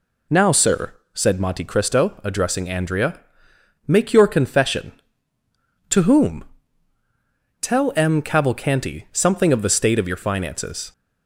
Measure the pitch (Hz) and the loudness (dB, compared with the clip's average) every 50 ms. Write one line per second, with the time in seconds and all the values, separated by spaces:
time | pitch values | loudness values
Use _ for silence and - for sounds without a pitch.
0 | _ _ _ _ _ _ 147 180 202 196 151 - - 107 90 - - - - _ | _ _ _ _ _ _ 2 2 4 4 2 2 2 2 0 0 -4 -12 -12 _
1 | _ _ _ - - 110 92 92 95 92 92 - 87 - - 107 101 - - 123 | _ _ _ -2 0 0 0 0 -2 -4 -4 -6 -10 -2 -2 -2 -2 0 0 0
2 | 160 208 - - - 104 98 101 90 90 - 92 90 85 92 90 92 87 92 95 | 0 0 -4 -8 -8 -6 -2 -2 -2 -2 -2 -6 -6 -6 -4 -6 -4 -4 -2 -2
3 | 117 160 180 - _ _ _ _ _ _ _ _ _ _ _ _ _ - 156 214 | -2 -2 -4 -8 _ _ _ _ _ _ _ _ _ _ _ _ _ 0 0 0
4 | 233 - - 220 208 202 - 160 131 - - 139 131 - - - - - - _ | 2 4 6 6 6 6 4 0 0 2 2 0 0 2 -4 -6 -8 -10 -20 _
5 | _ _ _ _ _ _ _ _ _ _ _ _ _ _ _ _ _ _ - 202 | _ _ _ _ _ _ _ _ _ _ _ _ _ _ _ _ _ _ 0 0
6 | 165 185 269 302 269 87 82 73 - - - _ _ _ _ _ _ _ _ _ | 4 4 4 4 2 0 -4 -8 -16 -20 -20 _ _ _ _ _ _ _ _ _
7 | _ _ _ _ _ _ _ _ _ _ _ _ - - 240 262 285 262 - 156 | _ _ _ _ _ _ _ _ _ _ _ _ -6 -2 0 0 0 0 0 0
8 | 156 156 160 151 147 - - 156 147 131 117 - - 151 139 135 - 92 73 90 | 0 2 0 0 -2 0 0 2 2 2 -2 -2 -2 -2 -2 -2 -2 -6 -10 -10
9 | - _ - - - 175 190 190 190 170 135 113 101 98 - - - 110 117 110 | -16 _ -6 0 0 0 2 2 2 2 2 2 0 -2 0 0 2 2 2 0
10 | 95 87 90 - - 104 98 95 90 71 - - - - - - - - _ _ | 0 -2 -6 -4 -4 -4 -4 -2 -4 -6 -8 -10 -12 -10 -12 -12 -14 -14 _ _
11 | _ _ _ _ _ | _ _ _ _ _